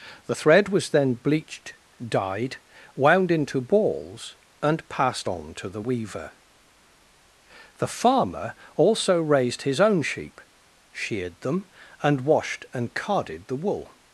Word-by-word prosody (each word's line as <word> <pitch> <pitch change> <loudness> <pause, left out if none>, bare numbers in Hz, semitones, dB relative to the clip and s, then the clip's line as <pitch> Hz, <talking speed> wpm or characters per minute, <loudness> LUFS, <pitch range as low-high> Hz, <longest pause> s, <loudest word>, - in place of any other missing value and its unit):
The - - -3
thread 195 +6 +6
was 190 -4 0
then 140 -5 +3
bleached, 145 +6 -3 0.3
dyed, 110 +3 -3 0.4
wound 175 +7 +5
into 145 -4 0
balls, 205 - -1 0.2
and 155 +2 0
passed 125 - -1
on 80 -2 -7
to 100 - -9
the 105 +3 -9
weaver. 115 -3 -6 1.5
The - - -1
farmer - - +1 0.2
also 210 -5 +4
raised 135 -6 +2
his 140 +5 -1
own 200 -7 +5
sheep, 75 - -6 0.5
sheared 90 -3 -6
them, 185 +3 -3 0.4
and 145 -3 +2
washed 155 +3 +1
and 120 -3 -6
carded 80 +5 -3
the 130 - -5
wool. 200 +9 -4
140 Hz, 125 wpm, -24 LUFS, 120-165 Hz, 1.5 s, thread